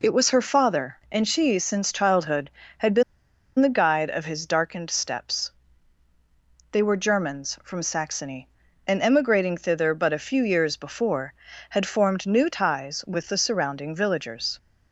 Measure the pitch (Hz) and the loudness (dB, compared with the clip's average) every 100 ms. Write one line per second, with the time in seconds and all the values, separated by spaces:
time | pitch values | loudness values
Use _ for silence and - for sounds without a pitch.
0 | 226 208 247 254 - 277 254 170 135 - | 2 2 4 2 4 2 4 0 -6 -12
1 | _ 214 220 - 311 190 - 202 196 - | _ -2 0 2 2 2 0 -2 -4 0
2 | 202 185 156 147 143 - - - 220 208 | 2 2 2 -4 -4 -18 -20 -2 0 2
3 | 247 _ _ _ _ - 269 247 165 156 | 0 _ _ _ _ 2 2 4 2 2
4 | 156 - 156 156 165 160 165 175 170 - | 0 -4 -6 -8 0 0 0 -6 -6 -6
5 | - 120 - - - _ _ _ _ _ | -4 -8 -6 -8 -8 _ _ _ _ _
6 | _ _ _ _ _ _ _ 208 208 196 | _ _ _ _ _ _ _ 0 2 2
7 | 214 202 160 139 139 - - 185 165 165 | 2 2 0 -6 -10 -12 -10 -6 -4 -4
8 | 156 - 139 131 - _ _ _ - 196 | -4 -8 -8 -12 -16 _ _ _ -2 0
9 | 214 285 247 208 185 175 - 165 160 156 | 4 4 4 2 2 -2 -2 0 0 2
10 | 165 151 - 262 233 175 160 - 143 - | 0 0 -2 0 2 2 0 -2 -12 -4
11 | 233 147 135 _ - - - 208 196 220 | -2 -2 -4 _ -20 -20 -4 -4 -2 2
12 | 196 190 196 220 320 - 185 139 139 151 | 2 2 2 2 2 2 0 0 -6 -12
13 | - 170 - 196 - 202 143 139 147 165 | -6 -6 -4 -4 -2 0 -2 -2 -8 -2
14 | 208 165 120 113 - - _ _ _ | 0 0 -4 -6 -8 -8 _ _ _